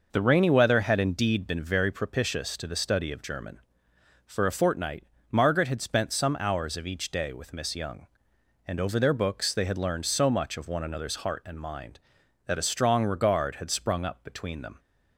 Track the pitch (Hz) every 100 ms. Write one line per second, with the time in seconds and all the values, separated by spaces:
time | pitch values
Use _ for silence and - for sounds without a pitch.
0 | _ - 104 156 185 131 120 120 101 104
1 | 95 87 113 110 92 85 80 95 95 -
2 | 104 - 117 78 - - 85 85 - 95
3 | 82 69 - 71 53 - _ _ _ _
4 | _ _ _ - 98 - 175 - 82 73
5 | _ _ _ 110 135 160 143 127 - 117
6 | 110 - 139 147 101 92 80 85 85 90
7 | - 90 76 64 - 82 78 87 76 55
8 | - _ _ _ _ _ - 87 95 117
9 | 131 131 98 - - - 92 95 92 82
10 | 80 - 139 110 78 - 80 85 80 78
11 | 76 - 98 80 - 80 78 73 58 -
12 | _ _ _ _ - 87 - - 120 117
13 | 107 90 110 90 71 - 85 - - 90
14 | 87 - - - 90 80 58 - _ _
15 | _